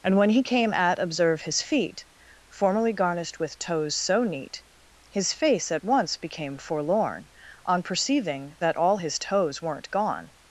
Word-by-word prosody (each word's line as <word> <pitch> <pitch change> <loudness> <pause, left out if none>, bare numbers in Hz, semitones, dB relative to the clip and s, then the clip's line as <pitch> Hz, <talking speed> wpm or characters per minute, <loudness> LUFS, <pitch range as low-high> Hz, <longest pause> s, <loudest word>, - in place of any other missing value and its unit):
And 190 +1 +4
when 205 +1 +6
he 250 +4 +6
came 245 -5 +2
at 180 0 +3
observe 165 -2 +1
his 155 -3 +1
feet, 305 - -2 0.4
Formerly 215 +3 +2
garnished 175 -6 -2
with 160 -3 -5
toes 155 -4 -2
so 190 +6 +2
neat, 235 - -6 0.5
His 195 -5 0
face 255 - +2
at 160 - -2
once 240 - +2
became 150 -4 -9
forlorn 165 +8 -2 0.4
On 180 0 +2
perceiving 170 - -1
that 165 -1 +1
all 185 +6 +3
his 155 -8 -3
toes 195 -6 -1
weren't 160 -2 -6
gone! 205 +2 -2
180 Hz, 160 wpm, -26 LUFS, 160-210 Hz, 0.5 s, when